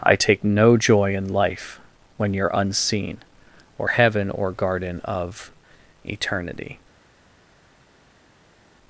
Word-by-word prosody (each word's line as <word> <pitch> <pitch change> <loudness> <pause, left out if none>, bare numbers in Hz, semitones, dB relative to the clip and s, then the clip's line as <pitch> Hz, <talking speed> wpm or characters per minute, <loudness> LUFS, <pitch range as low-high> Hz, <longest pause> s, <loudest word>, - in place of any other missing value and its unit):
I - - +7
take - - +3
no 110 +3 +5
joy 105 -4 +3
in 95 0 -6
life 100 +1 -2 0.4
when 105 -2 -2
you're 95 0 -1
unseen 100 +1 -1 0.6
Or - - -2
Heaven 105 -4 +3
or 95 -2 -4
Garden 90 -2 -4
of 90 -4 -8 0.6
Eternity. 100 -3 -6
100 Hz, 100 wpm, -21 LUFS, 95-105 Hz, 0.6 s, I